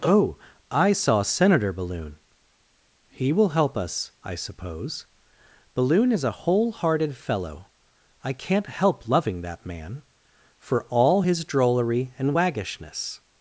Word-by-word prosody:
"Oh, 200 +4 +4 0.3
I 190 +9 +4
saw 110 - +3
Senator 155 - +4
Balloon" 90 -5 -8 0.9
"He 130 +2 -2
will 210 +5 +4
help 150 -6 +1
us, 90 -5 -4
I - - -7
suppose? 85 -3 -8 0.7
Balloon 165 - +3
is 215 - 0
a - - +1
whole 205 +7 +1
hearted 160 -8 0
fellow. 90 - -6 0.6
I 135 - -3
can't 190 +10 -1
help 185 - 0
loving 110 -7 +1
that 85 -1 -11
man, 90 - -11 0.6
for - - -2
all 130 +11 +5
his 180 -3 +1
drollery 125 -2 +1
and 140 +2 0
waggishness. 170 - -3
135 Hz, 130 wpm, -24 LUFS, -, 0.9 s, all